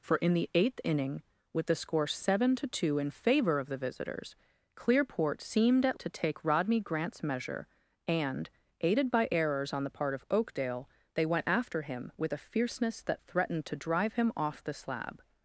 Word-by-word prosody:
For 160 - +2
in 175 +2 +3
the 170 - +1
eighth 210 +10 +3
inning, 145 -2 0 0.3
with 160 -1 -1
the 165 - +4
score 155 -2 0
seven 220 - +3
to 280 - -4
two 165 - 0
in 145 0 -1
favor 235 - +3
of 135 - -5
the 135 -1 -4
visitors, 130 -1 -6 0.4
Clearport 240 - +2
seemed 245 +4 +4
at 260 - +1
to 170 - -6
take 160 -2 -3
Rodney 180 +9 +3
Grant's 165 -5 -4
measure, 130 -4 -4 0.4
and, 145 - -1 0.3
aided 235 +10 +3
by 230 -1 +4
errors 145 -4 +1
on 140 0 -1
the 140 - -4
part 140 -2 -2
of 135 - -9
Oakdale, 135 - -1 0.3
they 160 0 +2
went 165 -1 +1
after 235 -10 +1
him 130 -4 -8
with 160 -1 -2
a 145 - -2
fierceness 230 - -2
that - - -4
threatened 170 -4 -1
to - - -5
drive 175 +7 0
him 230 -1 +2
off 150 -1 -2
the 150 - -5
slab. - - -7
165 Hz, 185 wpm, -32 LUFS, 145-225 Hz, 0.4 s, the